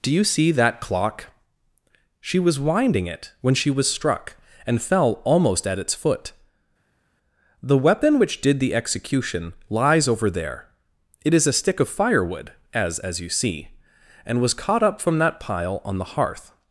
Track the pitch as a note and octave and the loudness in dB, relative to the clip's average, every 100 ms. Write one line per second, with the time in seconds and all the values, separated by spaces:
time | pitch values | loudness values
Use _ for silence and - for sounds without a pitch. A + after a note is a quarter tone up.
0 | C3 E3 G#3 - D#3+ C#3+ A#2 - - F2+ | 0 0 2 2 2 4 2 0 -4 -2
1 | G#2 - - _ _ _ _ _ _ _ | -2 -4 -20 _ _ _ _ _ _ _
2 | _ _ - F#3 F3 C#3 D3 F#3 C4 A2+ | _ _ -2 2 2 0 0 0 2 0
3 | F2 E2 - _ B2+ C3 D3 C#3 C3 - | -2 -8 -16 _ 0 2 0 0 0 0
4 | D3+ - - - _ - - A#2 - F#3+ | -2 -2 -6 -20 _ -12 -4 -4 0 2
5 | C3 - - E3+ D3 F#2 G2 F#2+ F#2 - | 2 0 2 4 4 2 -2 -4 -4 -2
6 | D#3+ - - - _ _ _ _ _ _ | -2 -2 -6 -20 _ _ _ _ _ _
7 | _ _ _ _ _ _ B2+ C#3 C#3+ G#3+ | _ _ _ _ _ _ 2 4 4 4
8 | D4+ C#4+ F3+ - C#3 C#3+ C3 A2 - - | 4 4 2 2 0 2 0 -2 -4 -8
9 | - C3+ - F2 E2+ - - G#2+ C3+ D#3+ | -4 -4 -4 -6 -8 -14 -6 0 2 2
10 | C3 A2 G#2+ F2 D#2+ B1 - _ _ _ | 2 0 0 -2 -8 -12 -18 _ _ _
11 | _ _ D3+ E3 D3 - - F#3 C#3 - | _ _ 2 2 2 0 -2 0 -2 0
12 | A3 E3 F2 F2 - - _ A#2 F2+ E2 | 0 0 -2 -6 -12 -20 _ -4 -4 -4
13 | F#2+ E2+ E2+ - A#2+ D#2 - - _ _ | -8 -8 -6 -4 -2 -4 -12 -20 _ _
14 | _ - - A#2+ B2 - - A3+ G#3+ G#3 | _ -20 -4 0 0 -2 -2 2 2 0
15 | - D#3+ D#3+ - - F#2 F2 G2 - F#2+ | -2 0 0 -2 -6 -4 -4 -6 -6 -6
16 | F#2 - A#2+ F#2+ - _ _ | -4 -4 -4 -4 -18 _ _